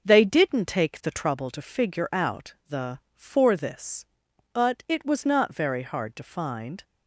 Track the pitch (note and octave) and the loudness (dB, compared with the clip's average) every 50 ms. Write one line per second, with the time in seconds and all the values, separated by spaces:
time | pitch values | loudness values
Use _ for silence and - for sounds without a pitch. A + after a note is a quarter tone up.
0 | _ G3+ G#3+ G#3+ A3 G3 - D#4 G4 - - B3 F3+ - - G3 E3 D3+ - - | _ 8 8 8 8 6 4 4 4 4 2 -2 -2 -2 0 0 0 -2 -2 -6
1 | - E3 - - - D#3+ C#3 B2+ C#3 B2+ - D3+ - - - - B3 F#3+ - E3+ | -8 -8 -6 -4 -4 -4 -4 -2 -6 -8 -8 -12 -14 -8 -2 -2 -2 -2 -2 -6
2 | E3+ - - F#3 E3+ B2+ G2 - - - - _ _ _ C#3+ C3+ B2+ B2 B2+ - | -4 -4 -2 -2 -2 -2 -4 -6 -14 -20 -20 _ _ _ -6 -6 -6 -6 -8 -12
3 | _ _ _ _ - - - C#4 C4 A#3+ G#3 E3 C#3+ C3 C#3+ - - - - - | _ _ _ _ -20 -2 2 4 4 4 4 2 -2 -8 -8 -10 -12 -12 -12 -12
4 | - _ _ _ _ _ _ _ _ _ _ B3 A#3+ B3 B3 - - - E4 D#4 | -14 _ _ _ _ _ _ _ _ _ _ 0 0 0 0 -4 -4 -6 -6 -4
5 | - C#4 D4+ B3+ - C#4 C#4+ C#4 A#3+ - C3+ - D#3+ C#3 C3 B2 B2+ - - C3+ | -2 -2 -4 0 0 0 2 2 0 -2 -2 -4 -2 -2 -2 -4 -6 -6 -6 -6
6 | A2 A2 - - - - - F3 E3 C#3+ A#2+ A2+ A2+ B2 E3 G3+ _ _ _ _ | -6 -6 -10 -14 -18 -10 -8 -6 -6 -6 -6 -8 -8 -10 -12 -14 _ _ _ _
7 | _ | _